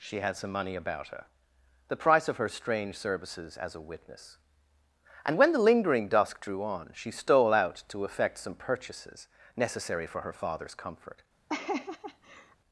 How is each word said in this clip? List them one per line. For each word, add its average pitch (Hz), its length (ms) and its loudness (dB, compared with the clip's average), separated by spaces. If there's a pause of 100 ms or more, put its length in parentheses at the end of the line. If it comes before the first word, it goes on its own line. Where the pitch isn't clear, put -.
She 107 160 -6
had 98 160 -2
some 101 160 -8
money 95 240 -4
about 80 340 -8
her, - 160 -14 (640)
the 139 80 -4
price 160 320 4
of 135 100 -4
her 107 120 0
strange 104 480 -4
services 90 580 -6
as 87 220 -10
a 82 60 -12
witness; - 560 -16 (880)
and 151 100 0
when 285 160 8
the 311 60 2
lingering 196 500 6
dusk 104 320 4
drew 98 240 -6
on, 92 300 -8
she - 160 -10
stole 123 420 6
out 95 360 4
to 101 160 -6
effect 101 340 -2
some 98 160 -10
purchases - 760 -8 (280)
necessary 101 500 -2
for 80 160 -6
her 85 100 -8
father's - 440 -8
comfort. - 480 -14 (1500)